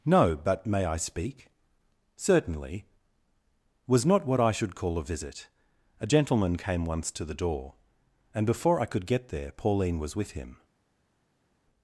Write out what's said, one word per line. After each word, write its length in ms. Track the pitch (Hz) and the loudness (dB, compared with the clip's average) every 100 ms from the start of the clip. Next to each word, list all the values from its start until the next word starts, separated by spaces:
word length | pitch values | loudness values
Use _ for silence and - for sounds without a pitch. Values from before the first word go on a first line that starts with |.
"No 300 | 147 180 104 | 4 6 4
but 300 | 78 95 95 | 2 0 -2
may 180 | 110 98 | 0 0
I 140 | 87 82 | 0 -2
speak?" 540 | - - 87 - - _ _ _ _ _ _ | -4 -6 -8 -10 -20 _ _ _ _ _ _
"Certainly." 720 | - - 175 - 76 67 92 - _ _ _ _ _ _ _ _ _ | -6 2 2 2 -8 -8 -10 -12 _ _ _ _ _ _ _ _ _
"was 180 | - 127 | 2 2
not 220 | 135 196 | 4 2
what 140 | 131 127 | 2 2
I 120 | 117 | 2
should 220 | 104 107 | 2 -4
call 240 | - 92 85 | -2 -2 -2
a 60 | |
visit. 440 | 76 78 71 - - _ _ _ _ _ | -4 -6 -8 -14 -20 _ _ _ _ _
A 80 | |
gentleman 500 | 110 151 143 120 92 | 2 4 4 2 2
came 300 | 87 - 90 | 0 -2 -2
once 260 | 82 80 - | -2 -4 -6
to 140 | - | -8
the 100 | 78 | -10
door, 400 | 76 87 73 67 - _ _ _ _ _ | -4 -4 -4 -8 -18 _ _ _ _ _
and 140 | 110 107 | -2 0
before 320 | 113 170 170 | 2 2 2
I 60 | |
could 220 | 113 110 92 | 0 -4 -2
get 200 | 123 - | -2 -2
there, 240 | 76 71 | -10 -8
Pauline 480 | - 110 101 90 82 | -4 0 2 0 0
was 160 | 76 | -4
with 160 | 104 104 | -6 -8
him. 280 | - 64 64 _ _ _ _ _ _ _ _ _ _ _ _ | -10 -14 -18 _ _ _ _ _ _ _ _ _ _ _ _